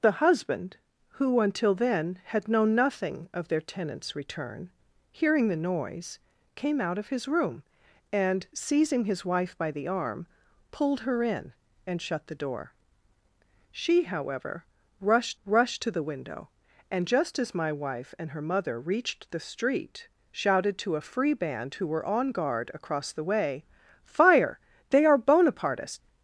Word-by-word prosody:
"The 220 -3 +5
husband, 305 - +2 0.3
who 255 -3 +2
until 205 0 +3
then 185 -6 0
had 215 +3 -3
known 220 -1 +4
nothing 245 - 0
of 175 -2 -6
their 160 -1 +1
tenant's 160 -3 -8
return, 150 +5 -9 0.4
hearing 305 -6 +3
the 190 - 0
noise, 170 0 -4 0.4
came 290 -1 -1
out 175 -3 -2
of 210 0 -6
his 265 0 -4
room, 335 +5 0 0.5
and, 190 -2 +1
seizing 295 -4 +1
his 200 -4 -2
wife 180 -1 -1
by 165 -1 -1
the 145 0 -7
arm, 180 -1 -4 0.5
pulled 280 -3 0
her 250 -3 -1
in 220 - -2 0.3
and 180 -2 -4
shut 160 -4 -4
the 155 - -10
door. 140 -4 -7 1.0
She, 345 +1 +3
however, - - -6 0.3
rushed 230 +4 +3
rushed 235 +4 +3
to 230 - -1
the 165 -6 -2
window, 145 -3 -9 0.4
and 180 -2 -1
just 285 - +2
as 240 -4 -2
my 160 -3 -1
wife 140 -3 -6
and 160 -3 -8
her 150 -2 -7
mother 175 -7 -2
reached 195 - -4
the 165 - -5
street, 270 - -4 0.2
shouted 195 0 +2
to 180 -5 -2
a 150 - -8
free 270 +4 +2
band 140 - -4
who 185 - -4
were 160 +1 -3
on 250 +5 0
guard 120 - -2
across 145 -2 -5
the 155 - -6
way, 160 -9 -1 0.4
'Fire! 350 +4 +7 0.3
they 280 +3 +7
are 290 -2 +9
Bonapartists! 290 +8 +3
195 Hz, 155 wpm, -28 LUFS, 160-250 Hz, 1.0 s, are